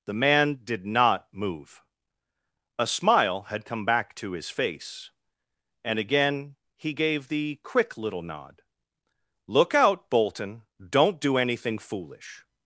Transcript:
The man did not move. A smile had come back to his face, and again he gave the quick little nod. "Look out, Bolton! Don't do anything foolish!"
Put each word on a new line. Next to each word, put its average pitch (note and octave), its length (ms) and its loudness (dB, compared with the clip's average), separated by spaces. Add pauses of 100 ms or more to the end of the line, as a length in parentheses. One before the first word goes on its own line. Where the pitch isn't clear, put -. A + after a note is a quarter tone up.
The G2+ 80 -8
man C#3+ 500 2
did G2+ 220 -6
not A2 460 2
move. F2+ 500 -8 (960)
A A#2+ 80 0
smile A#2+ 560 2
had G#2+ 220 -8
come A2 200 -6
back A#2 300 0
to G2+ 160 -8
his E2+ 180 -8
face, - 640 -6 (720)
and A2 160 -2
again C#3+ 560 0 (200)
he D#3 180 -6
gave D3 340 -2
the D3+ 360 -6
quick - 340 -2
little G#2 240 -6
nod. D#2 400 -12 (880)
"Look D3 280 2
out, A3 340 2
Bolton! A2 540 0 (260)
Don't D#3 320 4
do C#3 160 2
anything A#2+ 400 0
foolish!" E2 680 -10 (220)